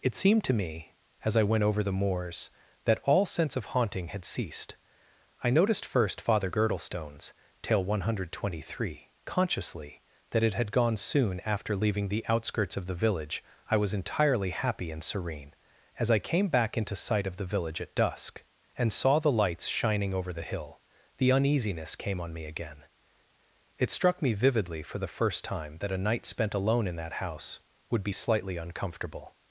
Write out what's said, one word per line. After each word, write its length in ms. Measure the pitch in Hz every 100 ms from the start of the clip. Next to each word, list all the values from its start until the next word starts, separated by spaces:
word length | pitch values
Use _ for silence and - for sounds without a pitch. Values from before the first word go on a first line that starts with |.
It 140 | 123
seemed 280 | - 196 220
to 80 | -
me 420 | 117 85 80 - _ _ _
as 120 | 113
I 80 | 110
went 200 | 104 110
over 200 | 107 104
the 100 | 101
moors 560 | 95 98 90 87 - - _ _ _
that 160 | - 110
all 240 | - 160 202
sense 280 | - 156
of 100 | 127
haunting 420 | - 127 113 95 85
had 180 | 98
ceased; 500 | - - 90 - - - _ _ _ _ _ _
I 80 | 123
noticed 340 | 135 202 214
first 340 | - 131 104 -
FATHER 300 | - 107 92
GIRDLESTONE'S 880 | 101 110 95 - 90 76 73 - - _ _
TALE 220 | - 107
one 180 | 92 104
hundred 280 | 90 104 87
twenty 440 | - 101 82 -
three 360 | - 104 76 - _
consciously 760 | - - 185 - - 80 73 - _ _ _
that 140 | 113
it 100 | 113
had 160 | 104 110
gone 260 | 127 120 110
soon 440 | - 143 113 90
after 340 | 110 104 -
leaving 360 | 98 107 101 98
the 140 | 107 -
outskirts 480 | 113 - - 101 -
of 100 | 90
the 80 |
village; 480 | 87 110 87 76 - _ - -
I 40 | 107
was 160 | 104
entirely 580 | 101 - - 151 120 95
happy 420 | - 131 - 85
and 100 | 78
serene." 520 | - 101 87 76 71 _ _ _ _ -
As 140 | 113
I 80 | 107
came 260 | - 170 202
back 320 | 135 113 -
into 160 | 107
sight 320 | 104 - 107 98
of 100 | 90
the 100 | 92
village 340 | 95 82 85
at 160 | 87 -
dusk, 480 | 104 - - - _ _ _ -
and 160 | 117
saw 260 | - 135 151
the 140 | 151
lights 340 | 117 98 85 -
shining 480 | - 117 104 98
over 180 | 95 90
the 140 | 85 82
hill, 320 | 87 73 - _ _ _ -
the 160 | 127
uneasiness 640 | 131 139 147 117 82 80 -
came 240 | 104 92
on 120 | 85
me 120 | 82
again. 400 | 78 78 80 73 - _ _ _ _ _ _ _ _ _
It 120 | 127
struck 320 | - 180 -
me 100 | 139
vividly 480 | 104 131 120 87 80
for 180 | 78 101
the 100 | 95
first 340 | - 110 -
time 360 | - 92 76 85
that 140 | 101
a 60 | 95
night 260 | 101 117
spent 300 | - - 107
alone 320 | 101 101 120 98
in 80 |
that 200 | 85 82
house 440 | - 92 80 - - _ _ _
would 140 | 117
be 80 | 101
slightly 480 | 98 - 110 95 87
uncomfortable. 800 | 82 - 92 - 82 80 - _ _